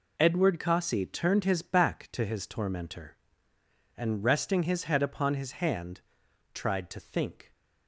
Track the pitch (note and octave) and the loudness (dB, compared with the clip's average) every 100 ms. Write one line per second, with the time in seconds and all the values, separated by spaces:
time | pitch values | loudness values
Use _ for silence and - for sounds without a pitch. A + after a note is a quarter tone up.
0 | _ - E3 F3 F#3+ E3+ F3 E3+ - G#2+ | _ 2 2 6 2 2 0 0 0 -2
1 | F#2 - F3 G3+ F#3+ F3 - F3+ D3 - | -2 -2 2 2 2 -2 0 2 2 0
2 | - - G#2 G#2+ - - G2+ F2+ E2+ - | -12 -4 -2 -4 -6 -4 -2 -2 -6 -10
3 | D#2+ _ _ _ _ _ _ _ _ - | -14 _ _ _ _ _ _ _ _ -6
4 | A#2 G#2+ A2 D3 - F#3+ D#3+ F3 - D3 | -2 0 2 2 2 0 2 -2 0 0
5 | C#3 - C#3 C#3+ C3+ - E3+ G2 F2 F#2 | 0 0 0 0 -4 -2 -2 -2 -4 -12
6 | _ _ _ _ _ - A2+ G2 F2+ A2+ | _ _ _ _ _ -6 -2 -2 -4 -14
7 | - F3 A2+ - - _ _ _ | -4 -2 -2 -6 -20 _ _ _